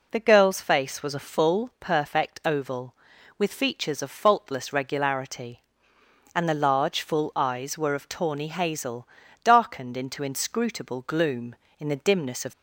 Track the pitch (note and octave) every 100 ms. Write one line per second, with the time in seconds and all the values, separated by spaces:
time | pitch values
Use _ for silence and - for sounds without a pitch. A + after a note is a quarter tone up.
0 | _ A3+ A3+ G#3 F#3+ F#3+ - D#3 C3+ -
1 | D3 C#3+ - - D#3+ F#3+ B3 _ - D#3+
2 | D3 D#3 D3+ - E3 D3 C3 B2+ B2+ _
3 | _ - - _ G3+ - C4+ - - D3
4 | C#3 - G#3+ G3+ - C3 - C#3+ C3 C#3+
5 | C#3+ C3+ C3 - A#2+ A#2 _ _ _ _
6 | _ _ _ F3 E3+ D3+ D3 C3+ D#3 -
7 | - D#3 D#3 D#3+ C3+ B2 C#3 - D3+ C#3+
8 | - - E3 D3 D#3 E3 E3+ D#3 B2+ A#2+
9 | - - - _ - A#3+ A3+ - B2 B2+
10 | C3 - C#3 C3+ - A3+ A#3 - - B2+
11 | - D#3 D#3+ A#2+ A#2+ A#2 _ _ D3+ C#3+
12 | - G3 C3 B2 B2+ -